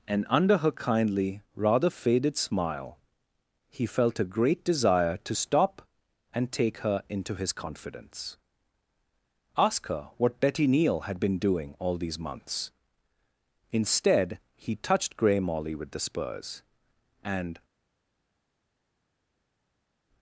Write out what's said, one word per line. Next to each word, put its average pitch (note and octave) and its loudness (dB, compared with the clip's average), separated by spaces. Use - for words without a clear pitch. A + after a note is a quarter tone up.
and G2+ 0
under F3+ 4
her D3+ 0
kindly, G#2 0
rather A2+ 2
faded B2+ 0
smile D#2 -4
he A#2+ -2
felt A#2 0
a G#2+ 2
great A2+ 0
desire F#2 4
to - -6
stop - 0
and B2 -2
take A2+ -2
her G2+ 0
into G2 -6
his F2+ -4
confidence; - -12
ask - 0
her D2 -6
what A#2+ 0
Betty C#3 2
Neal C3 4
had F#2 -6
been G2 2
doing E2+ 0
all F2+ -2
these E2 -4
months. D2 -10
Instead, G#2+ 2
he - -6
touched - -2
Grey G2+ 4
Molly D#2+ -2
with D2 -10
the - -8
spurs, - -8
and F2+ -6